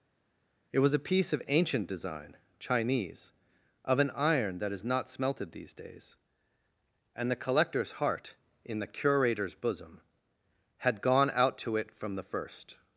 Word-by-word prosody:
It - - 0
was 140 +2 +5
a - - +5
piece 185 +1 +1
of 150 - 0
ancient 140 - +3
design, 80 -5 -8 0.2
Chinese, 120 -5 -1 0.5
of 130 0 +2
an 145 -1 +4
iron 130 - +1
that 105 +1 -3
is 100 0 -7
not 130 +2 0
smelted 130 -10 -3
these - - -13
days; - - -16 1.0
and 120 +1 -2
the 125 - +1
collector's 130 +1 +1
heart - - -3 0.3
in 110 -2 -5
the 100 - -3
Curator's 120 - +2
bosom - - -5 0.8
had 120 -5 0
gone 135 +2 +5
out 125 +1 +3
to 115 -2 -3
it 110 - -3
from 100 -2 -6
the 95 - -5
first. - - -9
125 Hz, 155 wpm, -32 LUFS, 105-140 Hz, 1.0 s, was